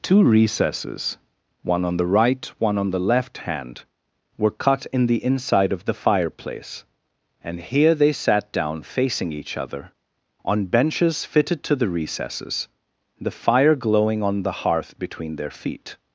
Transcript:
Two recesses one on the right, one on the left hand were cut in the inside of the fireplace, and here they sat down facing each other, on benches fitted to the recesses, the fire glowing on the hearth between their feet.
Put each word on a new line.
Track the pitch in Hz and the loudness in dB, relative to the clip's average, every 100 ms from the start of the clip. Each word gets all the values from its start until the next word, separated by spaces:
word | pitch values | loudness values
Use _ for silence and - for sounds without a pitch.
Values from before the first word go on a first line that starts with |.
Two | - 202 | 4 4
recesses | 160 110 110 - 80 - - 50 - - _ _ _ _ | 6 6 4 2 -2 -2 -10 -8 -10 -10 _ _ _ _
one | - 87 | -2 0
on | 90 87 | 0 0
the | 87 | 2
right, | 101 120 131 - - | 4 2 0 -8 -4
one | 110 101 | -2 0
on | 98 | -2
the | 92 | -2
left | 92 123 127 - | 0 0 -2 -10
hand | - 76 64 - _ _ _ _ _ | -8 -8 -8 -16 _ _ _ _ _
were | - 107 | -2 -2
cut | - - 135 - | 2 0 0 -2
in | 131 | -2
the | 123 120 | 0 0
inside | 127 135 - 101 98 | 0 -2 2 2 2
of | 90 | 0
the | 110 | -4
fireplace, | 110 - 98 82 - 71 57 - - _ _ _ _ _ _ | -2 0 2 0 -4 -12 -12 -14 -18 _ _ _ _ _ _
and | 85 87 | -10 -10
here | - 139 156 | -4 2 2
they | 156 147 | 4 2
sat | 147 - 104 - | 2 2 0 0
down | 98 78 80 | -4 -2 -6
facing | - - 131 - 87 | -6 -2 -2 -2 -4
each | 76 71 | -6 -8
other, | - 67 71 87 _ _ _ _ _ | -8 -6 -8 -12 _ _ _ _ _
on | - 104 | -2 -2
benches | 92 120 151 - 170 156 | 2 2 2 2 0 0
fitted | - 151 147 170 | 0 0 2 -4
to | - | -2
the | 139 110 | 0 0
recesses, | 85 76 - 60 - - - - _ _ _ _ _ | 0 -4 -6 -8 -8 -8 -8 -8 _ _ _ _ _
the | 104 | -8
fire | - - 123 147 | 0 2 4 4
glowing | 147 120 107 107 107 | 4 2 2 2 0
on | 101 101 | -2 -2
the | 95 87 | -4 -2
hearth | 95 82 78 - | 0 0 -2 -10
between | 92 - 80 | -10 -8 -8
their | 76 73 | -6 -8
feet. | - - 69 - - _ | -6 -8 -8 -14 -20 _